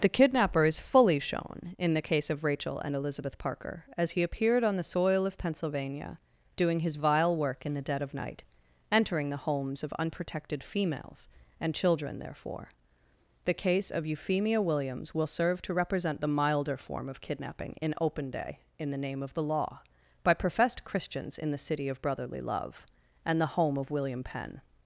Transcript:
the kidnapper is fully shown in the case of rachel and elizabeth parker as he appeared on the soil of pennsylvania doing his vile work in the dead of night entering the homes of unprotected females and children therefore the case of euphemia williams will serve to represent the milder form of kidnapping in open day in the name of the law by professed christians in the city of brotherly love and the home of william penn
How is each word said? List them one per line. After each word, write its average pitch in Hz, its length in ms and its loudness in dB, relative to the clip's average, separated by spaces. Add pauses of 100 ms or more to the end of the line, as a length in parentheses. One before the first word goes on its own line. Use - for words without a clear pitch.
the 196 80 6
kidnapper 240 560 6
is 160 140 2
fully 202 400 6
shown - 580 -6
in 170 160 2
the 156 80 0
case 151 300 0
of 151 120 -2
rachel 143 360 -2
and 143 160 -4
elizabeth 139 420 -4
parker - 460 -6 (120)
as 170 160 0
he 175 120 2
appeared 226 400 2
on 208 120 2
the 180 80 0
soil 190 440 2
of 190 100 -6
pennsylvania 147 800 -4 (380)
doing 170 240 2
his 160 160 0
vile 156 420 4
work 143 300 -2
in 147 80 0
the 139 80 -4
dead 139 180 0
of 135 100 -4
night 120 300 -6 (500)
entering 170 380 2
the 143 160 -6
homes 139 380 0
of 143 160 -6
unprotected 160 640 -4
females - 640 -4 (320)
and 160 160 -2
children 156 420 2
therefore - 560 -10 (720)
the 180 80 2
case 185 380 0
of 156 160 -4
euphemia 196 520 0
williams 147 540 -2
will 160 140 2
serve 175 340 0
to - 120 -6
represent 170 460 0
the 151 160 0
milder 147 420 2
form - 300 -8
of 135 140 -12
kidnapping - 580 -8
in 156 220 0
open 151 300 -2
day 123 260 -6 (220)
in 147 100 -4
the 139 80 -4
name 135 240 -4
of 135 140 -8
the 160 80 0
law 151 400 -2 (400)
by 175 100 6
professed 226 500 2
christians - 540 -4
in 156 140 -2
the 147 80 -2
city 147 280 -2
of 135 140 -4
brotherly 131 400 -4
love - 460 -4 (360)
and 165 160 2
the 160 140 0
home 151 240 2
of 135 140 -4
william 139 320 -2
penn - 380 -8 (240)